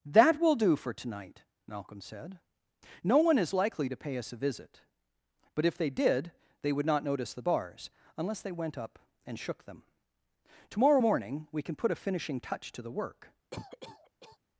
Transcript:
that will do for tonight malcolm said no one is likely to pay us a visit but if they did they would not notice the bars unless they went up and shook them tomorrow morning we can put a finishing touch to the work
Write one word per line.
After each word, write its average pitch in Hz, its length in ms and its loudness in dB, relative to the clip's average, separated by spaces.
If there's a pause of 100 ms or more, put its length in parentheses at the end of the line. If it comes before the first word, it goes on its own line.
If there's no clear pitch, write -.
that 233 340 8
will 320 160 6
do 208 200 4
for 120 200 -6
tonight 101 480 -10 (240)
malcolm 104 340 -10
said 127 380 -14 (640)
no 220 160 4
one 320 180 6
is 185 160 2
likely 185 340 0
to 127 100 -6
pay 139 200 -6
us 120 160 -8
a 120 40 -12
visit 120 440 -6 (720)
but 151 120 0
if 170 120 2
they 151 140 0
did 165 400 2 (320)
they 147 100 0
would 143 140 0
not 147 160 2
notice 139 320 -2
the 123 80 -10
bars 120 480 -2 (260)
unless 196 240 -4
they 196 100 -8
went 165 280 -6
up 127 180 -10 (300)
and 117 100 -8
shook - 280 -8
them 95 180 -16 (880)
tomorrow 262 300 4
morning 151 520 0
we 156 100 -4
can 156 140 -6
put 208 160 -2
a 160 40 -2
finishing 156 440 -4
touch - 320 -8
to 120 100 -12
the 117 100 -10
work - 420 -10 (1300)